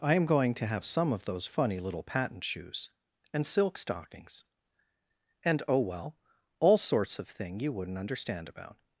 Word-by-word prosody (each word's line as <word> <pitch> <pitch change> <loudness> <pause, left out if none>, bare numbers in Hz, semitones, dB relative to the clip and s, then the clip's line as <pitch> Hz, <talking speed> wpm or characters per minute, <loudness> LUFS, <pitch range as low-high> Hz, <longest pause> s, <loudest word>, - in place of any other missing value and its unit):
I 150 +1 +4
am 180 -2 +4
going 135 -7 +3
to 120 - -3
have 110 -3 -3
some 165 -4 +5
of 105 - -7
those 90 0 -2
funny 115 -12 -1
little 90 -3 -6
patent 130 -8 -3
shoes, - - -2 0.4
and 150 0 0
silk 195 +4 +3
stockings - - -4 1.0
and, 165 -3 +2
oh, 135 -2 +4
well, 130 - -5 0.4
all 195 +6 +8
sorts - - +4
of - - -8
thing 90 +4 -9
you 150 +4 -2
wouldn't 95 -6 -7
understand 95 -4 -4
about. - - -16
130 Hz, 175 wpm, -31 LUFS, 95-155 Hz, 1.0 s, all